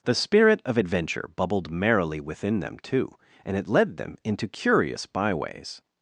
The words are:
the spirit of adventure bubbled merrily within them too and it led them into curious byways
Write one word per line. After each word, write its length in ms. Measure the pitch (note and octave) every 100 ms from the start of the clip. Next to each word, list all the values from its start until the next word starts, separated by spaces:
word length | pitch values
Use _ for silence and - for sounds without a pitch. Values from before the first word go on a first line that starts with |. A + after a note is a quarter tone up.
the 100 | -
spirit 480 | A#2+ - G#3 A3 A3
of 140 | - A#2
adventure 520 | F2+ F#2 D#2+ - -
bubbled 380 | - F#2 G2+ E2+
merrily 480 | E2+ G#2 A2 D#2+ D#2
within 400 | C#2+ D#2+ G2+ G#2+
them 180 | C2+ -
too 320 | - C3 - - _ _
and 120 | - F#2+
it 120 | -
led 280 | C#3+ G#3+ D#2+
them 200 | - -
into 240 | - G2+ A2+
curious 640 | - A#3+ G#3 D#2 A#1+ -
byways 720 | F#2 G#2 E2+ G1+ G1+ - - _ _